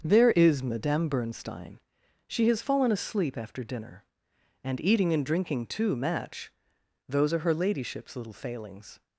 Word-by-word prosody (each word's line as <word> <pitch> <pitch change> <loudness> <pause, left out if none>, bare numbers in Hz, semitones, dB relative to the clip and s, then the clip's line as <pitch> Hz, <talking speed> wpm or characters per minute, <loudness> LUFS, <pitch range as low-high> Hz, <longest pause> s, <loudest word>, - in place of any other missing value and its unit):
There 225 +9 +7
is 165 - +5
Madame 145 +7 -1
Bernstein: 120 -4 -6 0.4
she 230 -1 +1
has 230 -1 +3
fallen 275 -3 +2
asleep 195 -7 -1
after 115 +2 -8
dinner, 115 -2 -10 0.6
and 130 -1 -3
eating 195 -2 +3
and 150 -4 +1
drinking 155 -6 -1
too 220 - -1
match, 145 +7 -4 0.6
those 145 +3 +2
are 165 - +2
her 165 0 +2
ladyship's 165 -7 -3
little 115 -3 -8
failings. 105 -3 -11
150 Hz, 145 wpm, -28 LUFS, 125-185 Hz, 0.6 s, There